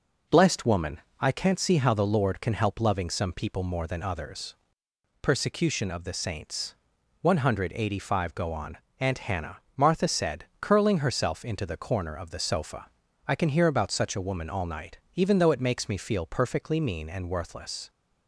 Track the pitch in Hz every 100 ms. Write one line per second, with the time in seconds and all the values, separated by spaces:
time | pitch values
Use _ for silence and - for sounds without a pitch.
0 | _ _ _ 151 190 - 117 98 78 71
1 | _ _ 135 - 190 185 - 170 127 107
2 | 101 107 98 92 - 101 107 - 110 95
3 | 87 - 98 - 107 95 92 87 80 87
4 | 98 82 69 - - - _ _ _ _
5 | _ _ - 135 - - 165 - 98 87
6 | 90 - - 78 - - - _ _ _
7 | _ _ 160 185 131 101 90 - 107 98
8 | - 98 85 - 85 80 76 80 _ _
9 | 131 131 - 87 76 - _ - 143 160
10 | 170 - 82 76 - _ - 208 208 190
11 | 135 - 87 80 120 101 90 85 - 113
12 | 82 76 82 85 - 82 76 - - _
13 | _ _ - 139 165 147 170 127 98 -
14 | 107 104 92 92 80 95 87 78 - -
15 | _ - 185 202 170 131 127 123 - 101
16 | - 101 82 - 123 151 - 160 143 82
17 | 78 92 90 90 85 - - - - _
18 | _ _